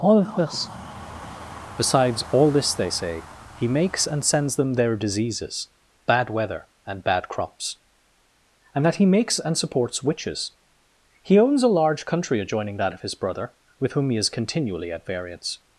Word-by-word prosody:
all 210 +4 +7
of 195 -3 +1
this 170 -4 -1 1.1
Besides 125 -4 +3
all 145 +4 +6
this 145 -3 +3
they - - -2
say 80 -1 -3 0.4
he 120 - 0
makes 155 +10 +2
and 150 -2 -4
sends 145 -3 +3
them 135 -3 0
their 120 -2 +2
diseases, 105 +1 -3 0.4
bad 120 -1 +3
weather 110 0 -4 0.2
and 95 -1 -10
bad 90 0 +1
crops, - - -6 1.0
and 140 +3 +2
that 170 0 +4
he 200 - +5
makes 215 +4 +4
and 160 +1 -2
supports 135 -7 -1
witches. - - -3 0.7
He 195 +2 +7
owns 260 +4 +5
a - - +7
large 155 -7 +2
country 165 -8 -1
adjoining 100 +1 -4
that 95 -4 -1
of 95 - -17
his - - -6
brother, - - -6 0.3
with - - -2
whom 140 -2 0
he 115 - 0
is 100 -2 +4
continually 110 - -4
at 85 - -10
variance. 90 -2 -7
125 Hz, 165 wpm, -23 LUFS, 105-165 Hz, 1.1 s, all